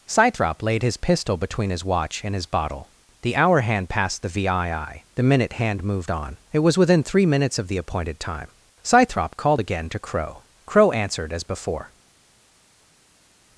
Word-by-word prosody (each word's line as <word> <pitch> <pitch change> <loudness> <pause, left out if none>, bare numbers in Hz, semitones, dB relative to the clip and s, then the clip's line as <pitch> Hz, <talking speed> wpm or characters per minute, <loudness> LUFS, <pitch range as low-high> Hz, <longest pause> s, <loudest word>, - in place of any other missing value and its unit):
Scythrop 220 - +3
laid 110 +1 0
his 120 -4 0
pistol 165 - 0
between 95 +3 -4
his 90 -1 -5
watch 90 -1 -2
and 100 - -4
his 90 -3 -4
bottle. 70 -6 -4 0.3
The 120 0 -2
hour 170 +3 +6
hand 105 -7 -1
passed 95 0 -2
the 100 - -4
V 95 +2 -2
I 90 -2 0
I. 80 0 -9
the - - -2
minute 130 -3 +3
hand 110 -5 -2
moved 100 -3 -3
on; - - -5 0.2
it 150 - +3
was 165 +2 +4
within 180 -4 +6
three 195 +8 +3
minutes 140 -5 +2
of - - -4
the 95 -1 -3
appointed 85 -3 -6
time. - - -8 0.3
Scythrop 245 0 +4
called 150 0 +2
again 80 -5 -4
to - - -7
Crow: - - -7 0.2
Crow 210 -2 +6
answered 100 -7 -3
as 85 -1 -6
before. - - -7
105 Hz, 180 wpm, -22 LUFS, 90-145 Hz, 0.3 s, hour